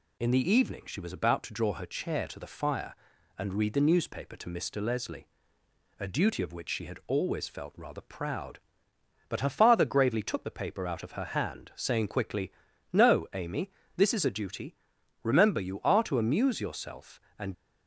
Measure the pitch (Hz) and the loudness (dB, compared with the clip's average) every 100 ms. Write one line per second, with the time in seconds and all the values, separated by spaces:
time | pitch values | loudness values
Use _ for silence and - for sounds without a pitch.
0 | _ _ 120 127 131 226 208 71 - - | _ _ 2 2 4 4 2 -4 -8 -8
1 | 87 85 113 131 - 107 110 95 92 - | -8 0 2 2 -2 -2 0 0 -8 -8
2 | - 151 87 - 85 - 147 123 - - | -4 -4 -4 -8 -12 -4 -2 -2 -6 -14
3 | _ _ _ - 98 98 107 135 147 175 | _ _ _ -6 -4 0 0 2 4 2
4 | - - - - 87 87 - 107 107 123 | 0 -10 -12 -10 -8 -6 -6 -4 -2 -2
5 | - 76 - _ _ _ _ _ _ _ | -4 -10 -12 _ _ _ _ _ _ _
6 | 95 98 214 - 85 87 85 - 80 - | -4 2 2 2 -4 -6 -8 -8 -8 -12
7 | - 139 175 85 - - 73 - 78 73 | -2 0 0 -2 -6 -10 -10 -12 -12 -12
8 | _ - 147 117 65 - _ _ _ _ | _ -8 -6 -6 -8 -12 _ _ _ _
9 | _ _ _ 117 139 - 226 220 139 139 | _ _ _ -2 -2 6 8 8 6 4
10 | 131 110 - - - - 92 87 90 85 | 4 2 -2 -6 -6 -6 -6 -4 -4 -4
11 | 90 - 92 151 104 - - - - 117 | -6 -8 -4 -2 -2 -6 -16 -10 -2 0
12 | 107 - 117 104 92 _ _ _ _ 185 | 2 0 -2 -4 -6 _ _ _ _ 4
13 | 247 123 - 98 85 104 190 _ _ - | 6 4 0 -6 -4 -4 -6 _ _ 0
14 | 190 214 139 - 98 - 123 _ _ _ | 2 2 -2 -2 -6 -8 -14 _ _ _
15 | _ _ 113 139 214 135 92 98 135 196 | _ _ 2 4 4 2 -4 -2 2 2
16 | 220 131 110 165 269 202 95 - - 65 | 2 0 2 2 2 0 -6 -6 -10 -12
17 | - - _ - 101 92 _ _ | -16 -20 _ -8 -8 -8 _ _